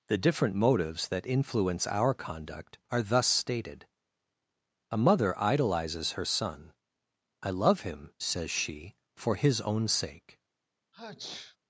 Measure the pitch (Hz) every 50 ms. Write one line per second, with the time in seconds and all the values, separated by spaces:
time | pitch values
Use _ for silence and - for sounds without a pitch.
0 | _ - 107 98 92 165 165 - 147 110 - 98 110 123 135 101 82 80 80 80
1 | - - 95 90 - 120 127 139 135 - - 117 95 92 90 85 - - 101 104
2 | 113 135 131 - - - 82 78 78 - - - - _ - _ _ _ 123 120
3 | 110 98 120 123 120 - - - - - 123 117 107 - 73 73 - _ _ _
4 | _ _ _ _ _ _ _ _ _ _ _ _ _ _ _ _ _ _ 117 107
5 | 117 165 208 175 135 95 - - 104 104 127 147 139 104 90 82 82 80 82 82
6 | 76 - - - 87 - - - 110 87 73 71 76 80 _ _ _ _ _ _
7 | _ _ _ _ _ _ _ _ - 98 95 92 104 160 202 - - 95 76 73
8 | 71 73 _ _ - - - 92 82 78 - - - - 78 73 80 - _ _
9 | _ _ _ - - 120 104 - - 143 123 - - 107 107 110 110 104 - -
10 | - 78 76 - _ - - _ _ _ _ _ _ _ _ _ _ _ _ 185
11 | 233 220 175 - - - - - - - _ _ _